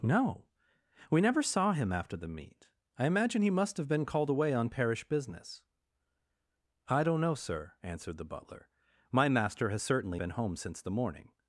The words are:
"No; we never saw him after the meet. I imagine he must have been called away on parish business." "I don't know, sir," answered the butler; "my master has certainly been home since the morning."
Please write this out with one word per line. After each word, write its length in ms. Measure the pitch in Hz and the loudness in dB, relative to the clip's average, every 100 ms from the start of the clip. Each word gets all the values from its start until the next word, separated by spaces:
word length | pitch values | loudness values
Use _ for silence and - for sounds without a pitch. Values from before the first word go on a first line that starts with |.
"No; 460 | 117 180 - - - _ _ _ _ _ - | 4 2 2 -2 -14 _ _ _ _ _ 2
we 120 | 156 | 4
never 200 | 214 294 | 4 4
saw 320 | 285 202 196 | 2 2 2
him 180 | 165 104 | 2 2
after 260 | 90 - 87 | 0 -2 -8
the 100 | 82 | -8
meet. 440 | 80 73 _ - _ _ - | -10 -12 _ -20 _ _ -2
I 80 | |
imagine 360 | 135 190 233 220 | 0 2 2 2
he 80 | 202 | 2
must 280 | 185 202 - | 2 0 -2
have 100 | 143 | 0
been 180 | 151 | 0
called 240 | 147 156 147 | 0 0 2
away 240 | 139 151 | 2 2
on 160 | 127 117 | 2 0
parish 380 | - 120 113 - | 0 -2 -2 -2
business." 560 | 151 131 - - - _ _ _ _ _ _ _ _ _ _ _ _ - | -4 -4 -14 -16 -20 _ _ _ _ _ _ _ _ _ _ _ _ 0
"I 160 | 131 | 2
don't 180 | 160 160 | 4 2
know, 140 | 165 | 2
sir," 380 | 147 - 82 76 _ | 0 -4 -6 -6 _
answered 360 | 90 82 - 80 | -10 -8 -8 -8
the 80 | |
butler; 420 | 78 80 - - - _ _ _ _ | -8 -10 -12 -18 -18 _ _ _ _
"my 180 | 127 143 | 2 4
master 400 | 123 104 - 110 | 2 0 -2 -2
has 120 | 104 | -2
certainly 400 | - 131 98 87 | 0 -2 -2 -4
been 140 | 98 | -4
home 260 | - 110 82 | -4 -4 -4
since 240 | - 82 | -8 -8
the 100 | 92 | -6
morning." 440 | 104 117 76 - _ | -4 -4 -6 -18 _